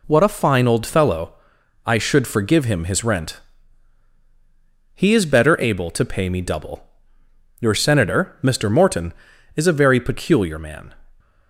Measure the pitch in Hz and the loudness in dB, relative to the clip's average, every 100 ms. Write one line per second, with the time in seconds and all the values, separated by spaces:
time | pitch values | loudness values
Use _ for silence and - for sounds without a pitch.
0 | - 151 208 - 160 131 123 117 113 165 | 2 2 2 0 0 2 2 0 0 0
1 | 143 80 85 _ _ _ _ _ - 117 | 2 0 -8 _ _ _ _ _ -2 -2
2 | - 147 120 110 98 165 120 92 90 95 | 2 0 0 -4 0 0 0 -4 -4 -4
3 | 113 95 78 - - _ _ _ _ _ | -2 -4 -6 -16 -20 _ _ _ _ _
4 | _ _ _ _ _ _ _ _ _ - | _ _ _ _ _ _ _ _ _ -2
5 | 190 226 165 131 127 170 120 95 85 - | 2 2 4 4 4 2 0 -2 -6 -4
6 | 127 - 92 90 87 82 - - _ _ | -4 -2 -4 -4 -4 -6 -8 -16 _ _
7 | _ _ _ _ _ _ 113 98 - 147 | _ _ _ _ _ _ -2 0 2 2
8 | 95 110 185 - 131 120 104 120 185 90 | 2 -2 -4 -4 -2 -2 0 2 2 0
9 | 85 - - - _ - 170 147 139 127 | -8 -12 -20 -20 _ -2 -2 2 4 2
10 | - - - 147 90 78 78 76 - - | 0 -8 0 0 0 -6 -12 -16 -20 -20
11 | - - _ _ | -20 -20 _ _